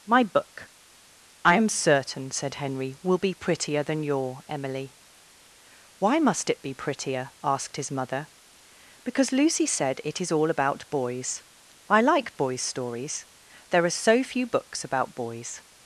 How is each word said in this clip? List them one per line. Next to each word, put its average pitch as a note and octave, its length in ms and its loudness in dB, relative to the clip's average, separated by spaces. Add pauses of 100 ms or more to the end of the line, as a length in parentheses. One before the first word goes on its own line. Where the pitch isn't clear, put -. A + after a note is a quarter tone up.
"My B3 180 6
book, - 460 -2 (760)
I F3 100 8
am A3 140 4
certain," C3+ 640 2
said - 240 -6
Henry, C3+ 480 -6
"will F#3 140 2
be F#3+ 160 0
prettier D3 500 -2
than D#3 200 -2
your, C3+ 460 -4
Emily." C3+ 460 -6 (1040)
"Why A#3 200 4
must B3+ 300 2
it - 120 -2
be C#3 120 -8
prettier?" C3 580 -6 (120)
asked C#3 320 -2
his C#3+ 160 -6
mother. C3+ 360 -6 (760)
"Because C4 280 0
Lucy D4+ 340 2
said C3+ 380 -2
it D3+ 160 -6
is F3 120 -4
all D#3 180 2
about C#3+ 400 0
boys; B2+ 540 -4 (460)
I G#3 120 6
like C#4+ 360 2
boys' B2+ 240 -2
stories B2 640 -6 (440)
there F3 160 4
are F3 40 2
so A3+ 340 4
few B3 220 -4
books - 380 -4
about C3 320 -2
boys." A#2 460 -8 (240)